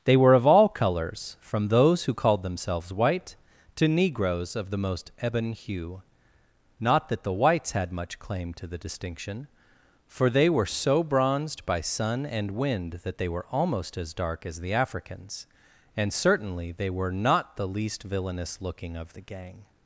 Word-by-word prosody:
They 130 0 +7
were 130 0 +9
of 130 +1 +6
all 210 +7 +10
colours, 85 - -3
from 105 -1 -3
those 150 +11 +5
who 130 - -1
called 105 -4 +3
themselves 90 -1 -5
white 120 - 0 0.4
to 160 - +4
negroes 115 - 0
of 105 -4 -6
the 100 - -3
most 95 -3 -5
ebon 115 -1 -1
hue. 95 -4 -9 0.8
Not - - +2
that - - -3
the 95 - -3
whites 150 - +3
had 90 -2 -3
much 85 -2 -8
claim 90 -4 -8
to 90 - -12
the 85 0 -10
distinction, 95 - -9 0.6
for 125 -1 +1
they 140 +7 +5
were 165 - +2
so 145 +3 +2
bronzed 140 0 0
by 85 - 0
sun 115 - -2
and 110 -7 -4
wind 100 -8 -3
that 95 - -8
they 90 - -2
were 85 +1 -6
almost 160 +5 -2
as 85 -3 -7
dark 85 -2 -5
as 85 -2 -8
the 90 +4 -5
Africans, 130 +3 -4 0.5
and 105 -2 -1
certainly 95 - +1
they 95 +3 -4
were 95 0 -3
not 105 - +1
the 100 - -3
least 105 +3 -5
villainous 90 -3 -6
looking 90 -2 -9
of 80 0 -12
the - - -16
gang. 95 +1 -15
100 Hz, 175 wpm, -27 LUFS, 90-130 Hz, 0.8 s, all